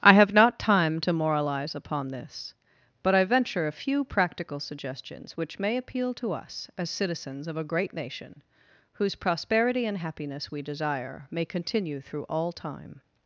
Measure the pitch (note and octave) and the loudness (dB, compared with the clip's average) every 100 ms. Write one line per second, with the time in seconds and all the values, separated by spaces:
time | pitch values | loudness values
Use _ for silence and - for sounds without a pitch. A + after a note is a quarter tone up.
0 | G3+ G3 G3+ G#3 A#3 - - G3 D#3+ D#3+ | 10 10 8 8 6 4 4 4 4 2
1 | F3+ E3 D#3 D3+ D3 C#3 D3 D3 - D3 | 0 2 2 2 0 -2 -4 -8 -4 -4
2 | C3+ C3 C3+ - - _ _ _ _ _ | -4 -8 -12 -14 -16 _ _ _ _ _
3 | F#3 F#3+ F#3+ B3+ B3 F3+ D#3 - - C#4 | 2 4 4 4 2 0 -2 -2 -2 0
4 | C4+ - F3 - E3+ C#3+ - D3 C3 C3+ | 0 2 2 0 -8 -8 -8 -8 -8 -10
5 | - - - - D#3+ - G3+ B3 - B3+ | -12 -14 -12 -6 -6 -2 -2 -2 -4 -4
6 | B3+ B3 A3+ C#3+ - - - - E3+ - | -4 -4 -4 -4 -8 -14 -12 -6 -6 -2
7 | G3 E3 C#3+ C3+ D#3+ D#3 D3+ E3 G3 - | -2 -2 -6 -8 -6 -6 -2 -2 -2 -6
8 | B2+ - C3 - _ _ _ _ _ _ | -8 -10 -14 -18 _ _ _ _ _ _
9 | G3+ - G3 E3 - A3 A#3+ B3+ A3+ G3+ | -2 0 -2 -2 2 2 2 0 -2 -4
10 | E3 D#3 D3 C#3 - D3 C#3+ D3 D3+ C#3 | -6 -6 -8 -8 -8 -8 -6 -4 -2 -2
11 | B2+ C#3 C#3 E3+ E3 F3+ - A3+ E3+ C#3+ | -6 -12 -8 -4 -2 -4 -2 -2 -2 -6
12 | - D3 - D#3+ E3+ E3+ D#3 - - C#3 | -6 -8 -2 -2 -2 -4 -8 -8 -12 -18
13 | _ _ | _ _